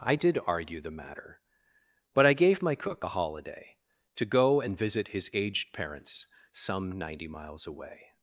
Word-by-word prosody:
I 130 +5 +4
did 170 +4 +3
argue 85 -2 -3
the 80 - -10
matter, 70 -2 -15 0.7
but 135 +1 +8
I 140 - +9
gave 185 +5 +5
my 165 -4 +2
cook - - -6
a - - -1
holiday 75 -1 -6 0.4
to - - -1
go 130 +5 +5
and 95 -7 -4
visit 110 0 -1
his 95 -3 -3
aged 100 0 -1
parents - - -3 0.3
some 95 0 -4
ninety 80 -2 -8
miles 75 0 -11
away. - - -14
95 Hz, 170 wpm, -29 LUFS, -, 0.7 s, I